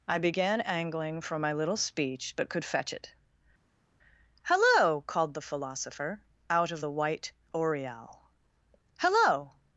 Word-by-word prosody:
I 170 - +2
began 185 +6 +2
angling 165 -4 -3
for 165 -1 -5
my 150 -1 0
little 155 +7 -1
speech, 130 - -2
but - - -3
could - - -3
fetch - - -2
it. - - -13 1.3
"Hello!" 360 - +6
called 160 -1 -1
the 155 - -8
philosopher, 145 +6 -6 0.3
out 170 0 +3
of 160 -2 -8
the 150 -1 -4
white 150 +1 -2 0.2
aureole. 140 -8 -4 0.8
"Hello! 360 - +4
160 Hz, 130 wpm, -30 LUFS, 150-185 Hz, 1.3 s, Hello